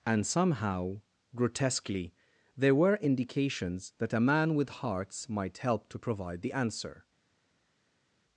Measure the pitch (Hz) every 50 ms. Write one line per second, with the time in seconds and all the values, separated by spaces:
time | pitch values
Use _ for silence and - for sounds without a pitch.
0 | _ 117 110 107 101 - - 165 185 185 151 104 110 101 95 90 90 92 98 104
1 | _ _ _ _ _ _ - 117 123 117 117 - 135 131 - - _ - 98 95
2 | 87 85 _ _ _ _ _ _ _ _ _ 123 131 139 139 143 170 196 208 202
3 | - 143 131 123 123 - - 143 139 139 - - - 87 90 92 - - _ _
4 | 113 113 - 113 117 131 143 156 160 160 156 143 143 - - - - 123 98 92
5 | 98 - - - - - 110 101 95 92 - - - 127 113 107 _ _ - 104
6 | - 123 110 101 92 87 87 87 101 131 113 135 123 110 104 - - 78 71 -
7 | _ _ _ _ _ _ _ _ _ _ _ _ _ _ _ _ _ _ _ _
8 | _ _ _ _ _ _ _